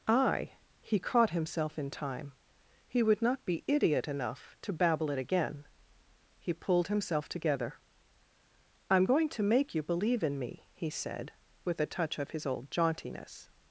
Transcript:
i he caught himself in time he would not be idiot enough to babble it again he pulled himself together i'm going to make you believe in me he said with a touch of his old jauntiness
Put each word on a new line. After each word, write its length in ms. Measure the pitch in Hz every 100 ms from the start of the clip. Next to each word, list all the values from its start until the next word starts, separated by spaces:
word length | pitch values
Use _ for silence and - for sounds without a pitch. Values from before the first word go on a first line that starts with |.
| -
i 460 | 240 247 - - - _ _
he 160 | - 202
caught 320 | - 240 233
himself 480 | 170 160 - 156 -
in 140 | 139
time 420 | - 143 127 143 - _ _ _ _ _
he 160 | 247
would 180 | 220 208
not 240 | 233 269
be 180 | - 170 -
idiot 400 | 294 185 143 151
enough 480 | 143 117 131 - -
to 100 | -
babble 380 | 160 175 151 156
it 80 | 139
again 480 | 131 185 143 143 - _ - _ _ _ _ _
he 140 | -
pulled 340 | 165 - 175 180
himself 420 | 208 - 151 -
together 460 | - 160 135 127 - _ _ _ _ _ _ _ _ _ _ _
i'm 160 | 185
going 260 | 190 285 311
to 120 | -
make 320 | 202 240 285
you 80 | 156
believe 400 | 147 170 214 247
in 160 | 156 143
me 300 | 127 - _
he 160 | _ 160
said 420 | - - - 143 - _ _
with 160 | - 170
a 60 | 151
touch 320 | - 160 -
of 140 | 139
his 120 | 156
old 260 | 143 120 135
jauntiness 760 | - 165 160 127 127 - - - _ _